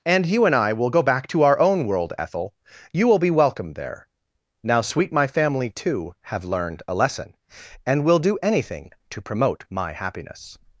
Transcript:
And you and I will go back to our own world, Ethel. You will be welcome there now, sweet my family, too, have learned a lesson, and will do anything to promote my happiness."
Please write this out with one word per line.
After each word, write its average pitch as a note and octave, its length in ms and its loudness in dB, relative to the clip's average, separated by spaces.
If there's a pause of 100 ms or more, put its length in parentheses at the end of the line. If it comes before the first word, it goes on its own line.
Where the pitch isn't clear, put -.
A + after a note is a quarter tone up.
And F#3 220 2
you G#3+ 220 2
and D#3 80 2
I A2 180 2
will A#2 160 0
go E3 140 2
back C3 240 0
to D#3+ 160 2
our C#3+ 160 4
own F3+ 260 2
world, F#2 320 -2
Ethel. E2+ 380 -6 (360)
You G3+ 160 2
will G#3+ 120 6
be F3+ 100 2
welcome C#3 440 2
there C#2 340 -10 (560)
now, A#2 180 2
sweet D#3+ 320 -2
my C#3+ 140 2
family, C#3 420 -2
too, G2 520 -6
have G2 220 -8
learned F2+ 440 -4
a F#2 80 -4
lesson, - 400 -2 (500)
and C#3+ 180 0
will E3+ 140 6
do F#3 240 0
anything C3+ 520 -4 (180)
to G#2 100 -10
promote G#2+ 480 -2
my F#2 240 -4
happiness." - 640 -12 (240)